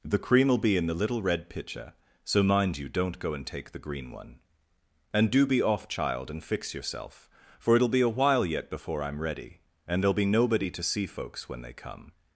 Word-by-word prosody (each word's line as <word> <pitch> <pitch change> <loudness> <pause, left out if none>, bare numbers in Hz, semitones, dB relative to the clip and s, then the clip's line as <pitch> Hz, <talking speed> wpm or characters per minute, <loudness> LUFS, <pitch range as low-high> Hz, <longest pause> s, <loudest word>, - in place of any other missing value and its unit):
"'The 105 - +1
cream'll 125 +3 +5
be 105 -4 +2
in 85 -2 0
the 80 - -1
little 110 +6 -1
red 85 -3 -1
pitcher 85 - -10 0.3
so 100 - +3
mind 100 -3 +3
you 70 -1 -8
don't 90 -1 -2
go - - -3
and 70 -2 -8
take - - -9
the - - -13
green 70 -4 -8
one. - - -16 0.7
And 105 0 +3
do 135 +2 +5
be 130 -2 +3
off, 105 -2 0
child, 65 +3 -3
and 80 +1 -9
fix 80 - -4
yourself; - - -8 0.3
for 115 - +5
it'll 120 0 +4
be 130 +2 +3
a 120 - +4
while 130 0 +3
yet 80 -3 -4
before 75 - -6
I'm 75 +1 -5
ready, 80 +2 -7 0.3
and 90 +2 0
there'll 100 0 +4
be 100 0 +1
nobody 110 -1 +3
to 85 - -9
see 100 +3 0
folks - - -10
when 60 - -9
they - - -13
come." 75 - -14
95 Hz, 220 wpm, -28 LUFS, 80-115 Hz, 0.7 s, cream'll